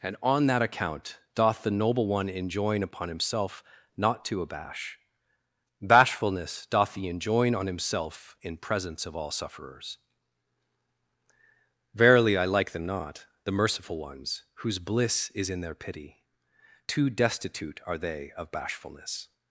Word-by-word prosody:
And 95 +3 -6
on 140 +3 +4
that 125 -2 +3
account 115 -1 -4 0.2
doth 110 0 +3
the 110 - 0
noble 110 +3 +2
one 100 -1 -1
enjoin 100 +3 -2
upon 85 -2 -7
himself 80 -1 -2 0.3
not - - 0
to - - -2
abash: - - -9 0.8
bashfulness 95 -5 +5
doth 100 0 +2
he 95 -2 -6
enjoin 110 +8 +1
on 95 -4 -2
himself 90 -2 -3
in 85 - -9
presence 90 -6 -4
of - - -12
all - - -6
sufferers. - - -7 1.9
Verily, 115 -2 +8
I 90 -1 +2
like 95 +1 +1
them 85 0 -7
not, 90 -6 -7 0.2
the 100 - -4
merciful 105 -3 0
ones, 70 -3 -7
whose 110 -5 -3
bliss 110 +5 +1
is 100 -2 -1
in 90 -1 -5
their 85 -3 -8
pity: 75 -2 -14 0.6
too 140 -2 +1
destitute 115 -10 -1
are - - -5
they 75 -4 -7
of - - -11
bashfulness. - - -7
100 Hz, 140 wpm, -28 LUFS, 90-110 Hz, 1.9 s, Verily